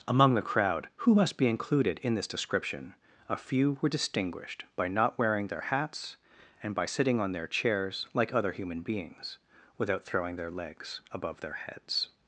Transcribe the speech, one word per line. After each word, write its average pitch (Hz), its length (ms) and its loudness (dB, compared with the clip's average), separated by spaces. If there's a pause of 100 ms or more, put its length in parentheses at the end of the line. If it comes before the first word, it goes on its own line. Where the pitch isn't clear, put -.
Among 131 260 8
the 110 80 4
crowd, 95 460 2 (100)
who - 160 6
must 202 240 4
be 131 100 4
included 117 540 2
in 120 140 2
this 95 100 -2
description, - 720 -4 (340)
a 113 80 0
few 135 440 0
were 151 80 2
distinguished - 760 -4 (100)
by 90 120 -2
not 107 320 2
wearing 107 280 2
their 82 200 -6
hats, - 500 -4 (460)
and 107 100 -4
by 87 140 0
sitting 127 340 2
on 98 140 0
their 82 160 -4
chairs 98 640 -2
like 117 200 0
other 101 200 0
human 87 280 -6
beings, 90 580 -8 (380)
without 98 280 -2
throwing 87 320 -2
their 85 140 -6
legs 85 500 -8 (120)
above 85 280 -6
their 76 180 -8
heads. - 500 -6 (180)